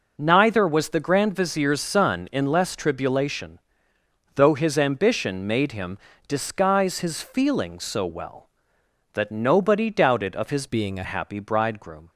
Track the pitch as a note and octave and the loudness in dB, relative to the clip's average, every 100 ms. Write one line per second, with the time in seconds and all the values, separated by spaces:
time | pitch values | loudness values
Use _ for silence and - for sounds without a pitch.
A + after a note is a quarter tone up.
0 | _ - D3+ F3+ A3 A3 F#3+ D3+ D3 E3 | _ -4 4 6 6 4 2 2 0 -4
1 | D3+ F#3+ G#3+ F3+ F3 D#3+ C#3+ C#3+ - G3+ | 2 2 2 -2 -4 -2 0 -2 0 0
2 | E3+ F2 F2+ C3 C#3 D#3+ F3+ - D#3+ C3 | 2 0 -4 -2 0 0 0 -2 -4 -2
3 | C3+ C3+ C#3+ - D#2+ E2+ _ _ _ _ | -2 0 -2 -6 -12 -18 _ _ _ _
4 | _ _ _ - C#3+ D3 D#3+ C#3+ C#3 C3+ | _ _ _ 4 4 6 0 2 0 2
5 | A3+ - G2+ F#2+ G2 A#2 C#3+ G#2+ F2+ G2 | 0 0 -4 -4 -2 -2 -2 -4 -8 -10
6 | - _ _ C#3+ - - F#3+ G3 F#3+ - | -16 _ _ -6 -6 0 2 2 0 -4
7 | F3 D3+ - - C#4 A#3+ F2 F2 - A2+ | -6 -6 -6 -2 0 0 -4 -8 -8 -4
8 | F#2 E2 D#2+ - _ _ _ _ _ _ | -4 -6 -12 -14 _ _ _ _ _ _
9 | _ - G#2 G#2+ A#2+ F3+ G3 G#3 A3+ G#3 | _ -4 -4 -2 2 4 4 0 0 2
10 | C#3+ A#2 G2 - A2 C#3+ C3+ A2+ G2+ F#2+ | 2 2 -2 -4 -4 -6 -2 -4 -2 -6
11 | F#2 F#2+ - G#2 G2+ A2 A2 A2 E2+ D#2 | -6 -6 -6 -10 -2 0 0 -4 -16 -18
12 | E2 | -20